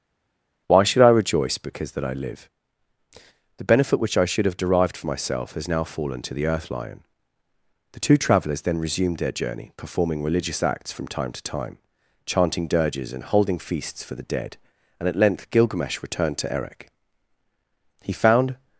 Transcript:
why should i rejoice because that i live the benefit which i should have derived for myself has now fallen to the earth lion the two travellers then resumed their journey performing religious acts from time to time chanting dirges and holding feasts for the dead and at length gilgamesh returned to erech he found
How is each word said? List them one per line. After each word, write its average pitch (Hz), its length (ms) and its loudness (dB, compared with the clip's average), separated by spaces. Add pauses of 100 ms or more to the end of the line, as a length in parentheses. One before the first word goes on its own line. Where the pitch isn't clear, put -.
(680)
why 92 140 8
should 127 220 4
i 117 160 8
rejoice 73 380 -2
because - 340 -10
that 71 120 -4
i 65 100 -4
live 65 360 -10 (1080)
the 98 140 2
benefit 131 280 4
which 107 180 0
i 92 80 6
should 98 200 0
have 90 120 0
derived 90 380 2
for - 100 -12
myself 64 480 -6
has 78 140 -6
now 80 160 0
fallen 67 400 -6
to - 100 -10
the 73 140 -2
earth 80 220 -4
lion 55 340 -10 (880)
the - 80 -16
two 147 180 6
travellers 78 440 0
then 82 160 -2
resumed 82 400 -2
their 69 140 -2
journey 57 440 -6
performing 82 460 -2
religious 80 420 -2
acts - 280 -4
from 69 140 -8
time 64 280 -6
to - 80 -14
time 60 360 -8 (480)
chanting 87 400 0
dirges 69 480 0
and 62 80 -10
holding 98 380 0
feasts - 420 -8
for - 140 -12
the 64 120 -12
dead 58 300 -6 (400)
and 87 100 -2
at 90 140 2
length 101 300 2
gilgamesh 113 500 2
returned 78 360 -2
to - 140 -6
erech - 380 -6 (1120)
he 98 100 -6
found 127 440 4 (240)